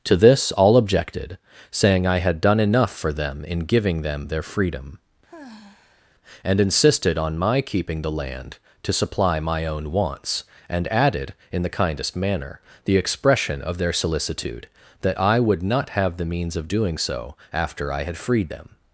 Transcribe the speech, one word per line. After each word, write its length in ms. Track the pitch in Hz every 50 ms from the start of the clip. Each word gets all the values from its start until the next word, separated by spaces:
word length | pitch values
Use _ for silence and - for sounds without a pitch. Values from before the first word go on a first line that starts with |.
| _
To 100 | - 101
this 360 | 85 107 120 139 - - -
all 260 | - 101 95 104 117
objected, 600 | 127 110 95 95 85 80 - - 90 - - 92 - _ _ - - - _
saying 380 | - - - 101 95 92 90
I 100 | 92 90
had 240 | 90 87 92 85 80
done 180 | 90 101 107 110
enough 320 | 107 101 104 127 120 95
for 220 | - - - 78 73
them 320 | 73 73 71 69 73 76
in 140 | - 87 85
giving 420 | 82 80 120 117 104 98 85 80
them 280 | 76 76 73 73 71 71
their 120 | 78 80
freedom; 560 | - - - 107 98 90 67 65 67 69 73 - _ _ _ _ _ _ - 330 285 247 220 214 208 202 202 _ _ _ _ _ _ _ _ _ _ - - - -
and 160 | 90 95 98
insisted 580 | 104 98 - - - 151 - - - 92 78
on 180 | 82 80 80 80
my 260 | 82 90 104 120 139
keeping 400 | 135 - - 92 82 - 82 80
the 100 | 76 78
land 480 | 78 76 71 65 64 65 65 60 - _ _ _ _ _ -
to 80 | -
supply 480 | 98 - - - - - 98 90 82 78
my 260 | 78 80 80 80 82
own 240 | 80 78 76 78 73
wants, 540 | 80 98 98 71 65 - - - - - - _ _ - _ -
and 160 | - 87 87
added, 460 | - - 113 139 143 92 71 67 - - _ _ _
in 120 | - 90 87
the 120 | 87 -
kindest 400 | - 98 85 76 71 - - -
manner, 440 | 90 95 98 101 87 80 - - - _ - - _ _
the 120 | - 98
expression 640 | 95 90 - - - - 135 135 - - - 73 69
of 180 | 67 80 90
their 140 | 87 90 85
solicitude 760 | 82 - - 82 80 73 - - 80 - - 69 58 58 - _ _ _ - - _ _
that 180 | - 95 - -
I 200 | 95 101 110 120
would 240 | 120 110 98 82 90
not 260 | 98 117 139 - -
have 260 | - 101 95 92 87
the 100 | 87 85
means 300 | 82 85 87 87 85 80
of 120 | 85 78
doing 300 | 78 98 110 110 90 80
so 360 | 76 - - 69 60 58 62 - _ - _ -
after 360 | 80 82 80 - - 73 71
I 120 | 71 71
had 160 | 73 85 85 -
freed 320 | - - 123 113 92
them. 220 | 71 - - 76 - - _ _ _